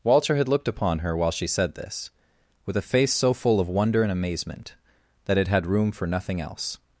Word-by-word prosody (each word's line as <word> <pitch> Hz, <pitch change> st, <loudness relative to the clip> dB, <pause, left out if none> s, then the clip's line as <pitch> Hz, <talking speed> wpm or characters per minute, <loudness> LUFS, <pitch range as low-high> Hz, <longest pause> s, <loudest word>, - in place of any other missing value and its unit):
Walter 145 Hz, +6 st, +5 dB
had 140 Hz, -2 st, +2 dB
looked 140 Hz, +2 st, +1 dB
upon 80 Hz, -1 st, -1 dB
her 85 Hz, 0 st, -3 dB
while 85 Hz, 0 st, +1 dB
she -, -, -3 dB
said -, -, 0 dB
this, -, -, -8 dB, 0.6 s
with -, -, -6 dB
a -, -, +1 dB
face 130 Hz, +1 st, +3 dB
so 130 Hz, -1 st, +4 dB
full 115 Hz, -4 st, +2 dB
of 90 Hz, -2 st, 0 dB
wonder 105 Hz, +4 st, +2 dB
and 110 Hz, -3 st, +1 dB
amazement, 90 Hz, -3 st, -5 dB, 0.5 s
that 100 Hz, -, +2 dB
it 95 Hz, -1 st, +3 dB
had 95 Hz, -3 st, +2 dB
room 105 Hz, +3 st, +2 dB
for 105 Hz, -4 st, -6 dB
nothing 90 Hz, 0 st, -3 dB
else. 75 Hz, -, -6 dB
100 Hz, 215 wpm, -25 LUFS, 90-125 Hz, 0.6 s, Walter